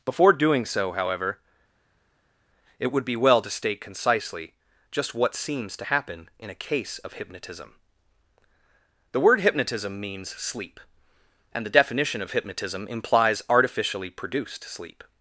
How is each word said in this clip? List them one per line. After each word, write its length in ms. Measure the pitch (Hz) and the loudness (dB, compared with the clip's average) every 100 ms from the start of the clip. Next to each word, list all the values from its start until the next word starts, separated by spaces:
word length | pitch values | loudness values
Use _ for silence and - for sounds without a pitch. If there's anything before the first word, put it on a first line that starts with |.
Before 300 | - - 190 | -4 6 6
doing 320 | 147 156 139 | 8 4 4
so, 280 | 110 107 98 | 0 -2 -2
however, 460 | 90 92 92 92 101 _ _ _ _ _ _ _ _ _ _ _ _ _ _ | 0 -2 0 -2 -4 _ _ _ _ _ _ _ _ _ _ _ _ _ _
it 140 | 127 | 0
would 120 | 135 | 0
be 120 | 120 117 | 0 4
well 240 | 131 120 | 8 8
to 100 | 104 | 4
state 300 | - 110 104 | -4 -2 -4
concisely 720 | - 95 123 113 - 85 80 _ _ _ _ | -10 -2 2 2 0 -10 -12 _ _ _ _
just 240 | - 139 | -6 -4
what 200 | 117 120 | 0 0
seems 420 | - - 143 104 - | 0 -6 -6 -6 -10
to 80 | |
happen 460 | - 143 - 85 82 _ | -2 -2 -2 -14 -16 _
in 120 | 107 | -14
a 140 | 90 | -12
case 340 | - 147 - - | -4 -4 -4 -10
of 140 | - | -12
hypnotism. 640 | - 95 90 - 85 60 _ _ _ _ _ _ _ _ _ _ _ _ _ _ | -10 -12 -12 -14 -14 -16 _ _ _ _ _ _ _ _ _ _ _ _ _ _
The 80 | - | 4
word 200 | 180 240 | 6 6
hypnotism 600 | 185 151 123 113 101 98 | 4 2 -2 -4 -6 -6
means 300 | 101 98 92 | -8 -10 -12
sleep, 500 | - - 117 95 - - _ _ _ _ _ _ | -10 -8 -8 -10 -12 -20 _ _ _ _ _ _
and 120 | 120 107 | -8 2
the 120 | 147 | 2
definition 420 | 139 120 147 113 | 2 0 -2 -4
of 120 | 95 | -4
hypnotism 560 | 120 101 92 98 92 101 | -4 -4 -8 -6 -6 -6
implies 560 | 117 - 120 113 104 - | -8 2 4 4 2 2
artificially 600 | 123 123 - 104 101 92 | 2 2 -2 -4 -4 -8
produced 540 | - 87 139 120 - | -10 -6 -6 -6 -12
sleep. 400 | - - 85 _ - _ | -14 -12 -14 _ -20 _